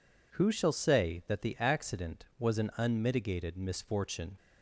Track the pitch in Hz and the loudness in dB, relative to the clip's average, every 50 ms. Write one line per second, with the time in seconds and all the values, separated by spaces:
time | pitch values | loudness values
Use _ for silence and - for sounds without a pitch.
0 | _ - _ _ _ _ - - 180 214 214 - - 165 139 - - 165 143 120 | _ -20 _ _ _ _ 0 2 2 2 4 2 2 2 2 2 4 6 6 6
1 | 90 82 85 87 - - 104 - - 113 - - 117 127 151 156 - - - - | 4 2 -2 -6 -4 -4 -4 -2 -2 -6 -2 0 0 0 0 0 -2 -8 -6 -6
2 | 90 80 - - - _ _ - 120 117 110 110 110 104 - - 117 120 117 110 | -6 -8 -8 -12 -16 _ _ -2 -2 0 2 0 -2 -2 -2 -2 0 0 0 2
3 | 110 123 123 127 101 104 92 87 82 82 85 92 95 92 90 - - - 107 101 | 0 0 0 0 -2 -2 -4 -2 -4 -6 -6 -4 -4 -4 -4 -6 -4 -2 -2 -2
4 | 95 - - - 82 87 98 - _ _ _ _ | -2 -2 -6 -8 -8 -10 -10 -14 _ _ _ _